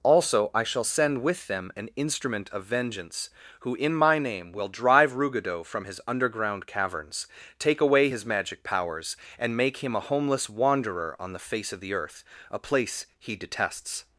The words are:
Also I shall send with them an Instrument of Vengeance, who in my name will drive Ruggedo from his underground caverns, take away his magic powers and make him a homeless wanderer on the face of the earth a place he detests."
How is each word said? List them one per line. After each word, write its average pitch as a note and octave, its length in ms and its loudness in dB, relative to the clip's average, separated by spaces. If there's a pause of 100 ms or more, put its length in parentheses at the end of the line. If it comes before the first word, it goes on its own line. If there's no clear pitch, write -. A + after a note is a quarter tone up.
Also C3 500 6
I A2+ 100 2
shall A#2 200 -2
send C#3+ 380 2
with F3 260 -2
them F#2+ 280 -4
an G#2+ 200 -8
Instrument C3 540 -4
of G2 160 -6
Vengeance, G#2+ 640 -4 (320)
who B2 140 -2
in D3+ 180 0
my D#3 260 6
name G2 320 -4
will G2+ 160 -4
drive B2+ 460 6
Ruggedo G#2+ 500 -2
from G2 220 -6
his F#2+ 240 -12
underground A2 580 -2
caverns, F2+ 600 -4 (320)
take D3+ 220 2
away C#3 300 6
his A#2 180 -4
magic G2+ 380 -4
powers F2 540 -4 (220)
and A#2 180 -2
make C3 200 0
him B2+ 180 -4
a G2+ 60 0
homeless C#3+ 480 -2
wanderer G#2+ 680 0
on F#2 140 -10
the F#2 60 -10
face - 340 -6
of F#2 80 -12
the F#2+ 140 -6
earth F2 300 -6 (280)
a G#2 80 -6
place - 460 -2 (140)
he - 160 -8
detests." - 680 -6 (140)